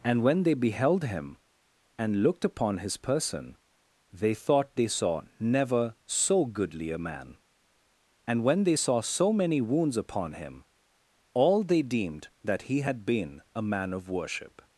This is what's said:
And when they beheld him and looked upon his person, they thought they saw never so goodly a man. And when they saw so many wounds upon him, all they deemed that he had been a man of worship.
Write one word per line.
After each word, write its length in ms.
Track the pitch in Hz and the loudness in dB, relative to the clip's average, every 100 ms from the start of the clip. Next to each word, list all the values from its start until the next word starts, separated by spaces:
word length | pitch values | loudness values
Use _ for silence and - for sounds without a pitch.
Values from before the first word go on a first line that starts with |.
And 200 | 120 120 | 2 2
when 200 | 120 175 | 4 4
they 100 | 170 | 2
beheld 500 | 139 117 104 135 185 | 2 0 2 2 2
him 340 | 139 90 71 - _ _ _ _ _ - | 0 -6 -8 -14 _ _ _ _ _ -6
and 260 | 110 101 | -2 2
looked 200 | 123 180 | 2 2
upon 360 | 196 - 110 95 | -4 0 -2 -2
his 180 | 98 - | -4 -6
person, 600 | - 147 - 76 62 - _ _ _ _ _ | -2 -2 -2 -6 -10 -18 _ _ _ _ _
they 220 | 90 107 | -2 -2
thought 420 | 107 - 143 - | 0 2 2 2
they 120 | - 117 | 0 0
saw 340 | - 95 80 - _ | 0 0 -2 -6 _
never 560 | 113 135 131 123 117 - | 0 0 2 0 0 -6
so 400 | - - - 190 | -8 -4 2 2
goodly 460 | 131 104 90 80 80 | 2 -2 -4 -2 -6
a 60 | 80 | -4
man. 400 | 85 71 65 60 _ _ _ _ _ _ _ _ - | -6 -8 -14 -20 _ _ _ _ _ _ _ _ -2
And 160 | 117 | 0
when 200 | 117 175 | 2 2
they 120 | 185 | 2
saw 280 | 156 - 120 | 2 2 0
so 320 | - - 190 | 0 0 2
many 280 | 220 175 151 | 2 2 0
wounds 360 | 113 147 156 113 | 2 2 2 -2
upon 380 | - 104 85 | -4 -6 -6
him, 300 | 76 73 65 _ _ _ _ _ _ _ | -8 -14 -14 _ _ _ _ _ _ _
all 280 | 123 151 202 | 4 4 4
they 200 | 180 170 | 4 2
deemed 460 | 131 120 92 78 - _ | 2 -2 -2 -6 -14 _
that 200 | 104 95 | -4 -4
he 180 | - 139 | 0 -2
had 240 | 135 127 | -2 -4
been 380 | 98 117 78 71 _ | -2 -2 -2 -10 _
a 80 | 113 | -6
man 300 | 107 101 95 | -2 -2 -2
of 160 | 92 92 | -6 -4
worship. 540 | 92 80 - - - _ | -6 -4 -8 -12 -20 _